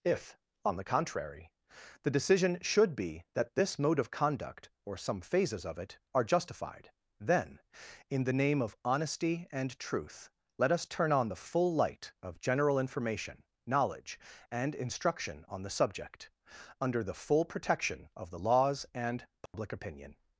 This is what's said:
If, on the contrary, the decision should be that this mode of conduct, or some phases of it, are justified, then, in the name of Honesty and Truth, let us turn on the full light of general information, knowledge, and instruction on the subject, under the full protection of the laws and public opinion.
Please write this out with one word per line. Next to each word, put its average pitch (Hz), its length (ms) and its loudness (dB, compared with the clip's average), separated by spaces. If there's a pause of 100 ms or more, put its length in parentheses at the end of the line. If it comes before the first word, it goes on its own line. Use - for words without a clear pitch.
If, - 320 -2 (300)
on 98 120 0
the 98 120 -8
contrary, 85 640 -2 (480)
the - 80 0
decision 175 520 4
should 208 340 4
be 87 280 -4 (120)
that - 180 0
this - 240 2
mode 147 220 4
of 120 100 -2
conduct, - 640 -2 (120)
or 98 140 -8
some 104 240 -4
phases 110 420 0
of 80 140 -6
it, 92 220 -10 (120)
are 131 120 4
justified, - 680 -2 (280)
then, 104 400 0 (500)
in 131 140 0
the 127 100 2
name 139 300 4
of 110 240 -2
Honesty 160 680 0
and 131 260 -4
Truth, - 540 -6 (260)
let 131 140 4
us 170 140 0
turn 160 260 0
on 123 200 2
the 95 120 -6
full 175 320 2
light 127 480 0
of 90 180 -10
general 139 400 2
information, 120 640 -2 (220)
knowledge, 123 540 0 (320)
and 131 240 -2
instruction 123 760 -4
on 95 140 -8
the 98 80 -6
subject, - 580 -2 (500)
under 120 240 0
the 95 120 -4
full 156 320 2
protection - 680 -2
of 90 140 -10
the 87 100 -10
laws 127 560 4
and 120 320 -4 (160)
public 104 300 -8
opinion. 71 460 -10 (220)